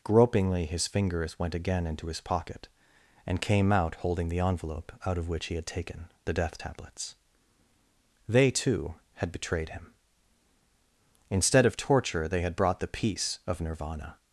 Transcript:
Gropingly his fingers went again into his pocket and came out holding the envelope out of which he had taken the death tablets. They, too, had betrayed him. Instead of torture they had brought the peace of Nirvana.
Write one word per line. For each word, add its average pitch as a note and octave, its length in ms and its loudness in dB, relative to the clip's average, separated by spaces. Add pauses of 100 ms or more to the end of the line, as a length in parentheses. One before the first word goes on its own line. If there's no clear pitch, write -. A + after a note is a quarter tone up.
Gropingly G2 600 6
his E2 220 -4
fingers F2 500 -2
went F2 160 -2
again F2 320 0
into D#2+ 220 -4
his E2 140 -8
pocket - 460 -6 (600)
and F2+ 120 -2
came G2+ 320 2
out E2+ 240 2
holding F2 340 -2
the E2+ 100 -2
envelope E2 520 -2 (140)
out F#2 120 -2
of E2+ 120 -4
which E2 180 -4
he F2 80 -4
had D#2 120 -6
taken E2+ 400 -10 (180)
the F2 80 -2
death E2 240 -2
tablets. - 600 -12 (1120)
They, B2+ 220 6
too, E2+ 460 -2 (200)
had F2 160 -4
betrayed D#2+ 380 -4
him. E2+ 240 -14 (1400)
Instead G#2 360 4
of A2 100 4
torture G2+ 540 0
they F2+ 120 0
had E2+ 140 -2
brought F2+ 240 2
the F#2 80 -4
peace - 580 -2
of F2+ 140 -4
Nirvana. D#2 600 -8 (140)